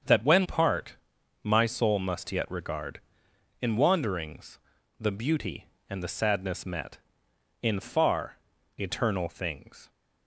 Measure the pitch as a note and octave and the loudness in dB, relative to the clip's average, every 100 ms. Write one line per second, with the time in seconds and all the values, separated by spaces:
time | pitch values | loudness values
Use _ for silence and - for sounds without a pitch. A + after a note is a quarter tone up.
0 | - A2+ A#2 F#3 F#3 - D#3+ E2+ - - | 4 4 6 4 4 2 2 2 -6 -20
1 | _ _ _ _ G#2+ A2 A#2 - A2 G2+ | _ _ _ _ 2 4 4 2 2 2
2 | F#2+ F2 - F#2 - F2 - D#2 D2 - | 0 -4 -4 -4 -4 -6 -4 -6 -6 -12
3 | _ _ _ _ _ _ A#2 A2 D#3 F#3 | _ _ _ _ _ _ -2 2 2 2
4 | A#2 F2+ D#2 C#2 - - _ _ _ _ | 0 -4 -6 -12 -18 -20 _ _ _ _
5 | G#2 G2+ B2 D#3+ - C#2+ - _ _ G2 | -4 -2 -2 -2 -2 -8 -14 _ _ -6
6 | F2+ - G#2+ G2+ F#2+ F2 F#2 E2+ - - | -6 0 0 2 -2 -4 -4 -6 -8 -16
7 | _ _ _ _ _ _ A2+ G2+ - D#3+ | _ _ _ _ _ _ -2 -2 -2 2
8 | D3+ E2+ - - _ _ _ - F#2+ - | 2 2 -4 -14 _ _ _ -8 -6 0
9 | A#2 G2 E2+ - F2 D2 - - - _ | 0 0 -4 -4 -6 -6 -16 -20 -20 _
10 | _ _ | _ _